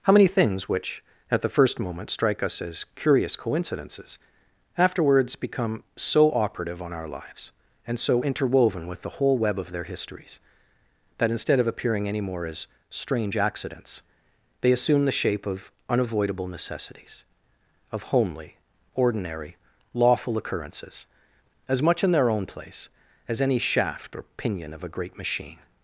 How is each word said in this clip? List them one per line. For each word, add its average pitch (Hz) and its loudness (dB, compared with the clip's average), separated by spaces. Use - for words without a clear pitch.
How 196 8
many 208 10
things 110 2
which, - -2
at 110 2
the 113 0
first - 4
moment, 90 -6
strike 107 -2
us 95 -2
as 85 -6
curious 123 2
coincidences, 113 -6
afterwards 143 4
become 113 -6
so 151 4
operative 90 -2
on 85 -6
our 82 -6
lives, - -12
and 117 -4
so 127 4
interwoven 123 2
with 90 -8
the - -10
whole 135 2
web 104 0
of 90 -8
their 87 -6
histories, - -10
that 113 2
instead 127 2
of 113 2
appearing 110 -2
any 104 -2
more 90 -4
as 80 -8
strange 110 -4
accidents, - -4
they 127 6
assume 143 4
the 135 2
shape 104 -2
of 98 -6
unavoidable 104 0
necessities, - -8
of 107 -6
homely, 85 -2
ordinary, 90 -2
lawful 120 2
occurrences, - -8
as 131 0
much 165 2
in 185 4
their 135 4
own 104 0
place - -12
as 117 -2
any 135 2
shaft - -2
or - -12
pinion 87 -4
of 78 -10
a 90 -8
great 87 -6
machine! 78 -8